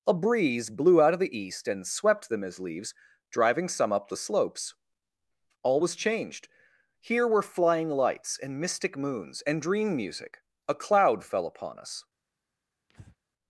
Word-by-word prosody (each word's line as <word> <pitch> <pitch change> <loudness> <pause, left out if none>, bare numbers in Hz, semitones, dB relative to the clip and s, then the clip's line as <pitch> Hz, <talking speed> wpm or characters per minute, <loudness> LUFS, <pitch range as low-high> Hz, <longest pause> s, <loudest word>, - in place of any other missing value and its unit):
A - - +5
breeze 165 - +1
blew 165 +9 +6
out 155 +1 +7
of 185 - -2
the 190 -10 -1
east 95 -3 -9
and 95 -2 -4
swept 210 - +1
them 110 -3 -3
as 95 -1 -10
leaves, 90 -3 -8 0.4
Driving 175 +2 +2
some 115 -11 0
up 100 0 -2
the - - -6
slopes.... - - -2 0.9
All 130 +3 +3
was 175 +3 +1
changed. 220 +4 -3 0.5
Here 240 0 +1
were 210 -3 +4
flying 170 -5 +1
lights, 140 -2 -1
and 135 +2 -9
mystic 180 -2 -3
moons, 140 -1 -6
and 155 +2 -1
dream 205 +6 0
music. 465 -2 -8 0.3
A - - +1
cloud 200 -1 +4
fell - - -3
upon - - -12
us. - - -11
165 Hz, 155 wpm, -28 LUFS, 130-205 Hz, 0.9 s, out